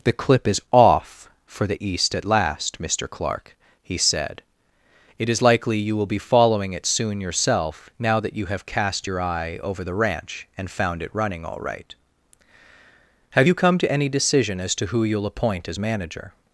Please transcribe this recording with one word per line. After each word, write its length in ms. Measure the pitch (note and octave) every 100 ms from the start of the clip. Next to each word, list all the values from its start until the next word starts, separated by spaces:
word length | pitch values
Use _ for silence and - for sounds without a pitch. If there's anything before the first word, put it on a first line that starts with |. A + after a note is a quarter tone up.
"The 100 | -
clip 340 | - - C3 G#2
is 160 | G2 _
off 580 | B2 A2 D#2 - - - _
for 220 | _ - G2+
the 100 | G2+
East 360 | G2+ F2+ -
at 100 | F#2+
last, 540 | F#2+ G#2+ E2 D2 - -
Mister 280 | D#2+ - -
Clark," 480 | - D#2 - - _ _ _
he 160 | - E2+
said. 420 | - E2 - - _ _ _ _ _ _ _ -
"It 100 | A2+
is 140 | A2+
likely 340 | B2 A#2 - G#2+
you 180 | G#2
will 120 | G#2+ G2+
be 100 | G#2
following 560 | - B2 A#2 G#2+ G2
it 140 | F2+ -
soon 340 | - A2+ G2+
yourself 720 | F#2 - - A2 D#2+ - - _
now 200 | A2+ A2
that 140 | G#2
you 140 | G#2+ F#2
have 180 | G2
cast 420 | - - G2+ -
your 140 | - F#2
eye 400 | F2+ E2+ E2 E2+
over 220 | G2 F#2+
the 120 | F2+
ranch 520 | F#2 A2 E2 - - - -
and 140 | F#2
found 320 | - F#2 E2+
it 100 | E2
running 300 | G#2 G#2+ E2+
all 160 | E2 -
right. 340 | C2+ G#1+ - - _ _ _ _ _ _ - - - _ _ _ _
Have 180 | - D3+
you 80 |
come 240 | F3 F3+ F3+
to 120 | -
any 200 | C#3+ C#3+
decision 500 | C#3 - C#3+ G#2+ F#2
as 140 | F#2
to 120 | - G#2+
who 160 | A#2
you'll 220 | A2 G#2+
appoint 420 | G2+ - A#2+ F#2 F#2+
as 120 | G2+
manager?" 560 | G#2+ A2 E2+ - G#2 _ _